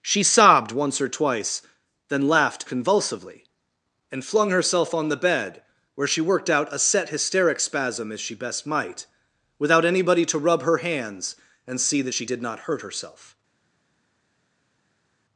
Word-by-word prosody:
She 205 - +1
sobbed 190 - +7
once 140 +2 -2
or 135 - -1
twice, 125 -6 -2 0.5
then 140 -1 -1
laughed 160 +2 +2
convulsively; 185 +10 -2 0.7
and 130 -1 -8
flung 215 +5 +1
herself 175 -2 +1
on 155 -2 -2
the 145 - -1
bed, 180 +1 -1 0.3
where 140 +1 -2
she 160 +3 +1
worked 180 0 0
out 145 -2 +1
a - - -6
set 200 -6 +3
hysteric 170 +4 0
spasm 120 -6 -3
as 105 - -11
she - - -7
best - - -7
might, - - -5 0.5
without 165 +3 +4
anybody 180 -1 +2
to 160 - 0
rub 165 +2 +1
her 165 -1 +2
hands 125 - -6 0.3
and 125 0 -7
see 140 +3 +2
that 130 -2 -5
she 120 - -2
did 120 0 -6
not 115 -2 -8
hurt - - -5
herself. - - -12
150 Hz, 155 wpm, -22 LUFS, 130-175 Hz, 0.7 s, sobbed